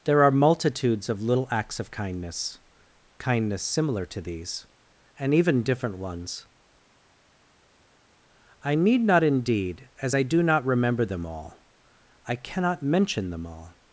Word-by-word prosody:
There 145 -1 +6
are 140 - +8
multitudes 135 - +3
of 110 -3 -3
little 125 +3 +1
acts 110 -1 -3
of - - -8
kindness 90 -5 -6 0.6
kindness 110 -7 -1
similar 135 - -1
to - - -10
these, 85 0 -8 0.5
and 140 +1 0
even 160 -8 +4
different 125 -5 -2
ones. 90 -2 -8 2.2
I 145 +1 0
need 215 +10 +4
not 180 -7 +5
indeed 125 - 0
as 135 0 0
I 135 - +4
do 165 +6 +2
not 155 -4 +3
remember 120 -2 +2
them 90 -4 -6
all 80 0 -12 0.7
I 120 - -2
cannot 175 +6 -3
mention 145 - +1
them 85 -1 -8
all. 80 +1 -16
125 Hz, 140 wpm, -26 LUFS, 95-145 Hz, 2.2 s, are